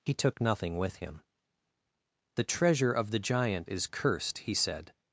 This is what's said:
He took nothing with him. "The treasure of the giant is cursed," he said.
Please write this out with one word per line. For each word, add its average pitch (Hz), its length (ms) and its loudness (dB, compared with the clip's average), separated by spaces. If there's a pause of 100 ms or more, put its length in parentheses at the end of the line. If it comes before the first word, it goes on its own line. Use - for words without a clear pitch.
He 143 120 0
took - 260 2
nothing 90 380 0
with 92 160 0
him. 78 260 -10 (1120)
"The 120 100 0
treasure 135 480 4
of 107 200 0
the 110 80 0
giant 107 500 0
is 92 220 -4
cursed," - 500 -2
he - 160 -4
said. 82 380 -4 (200)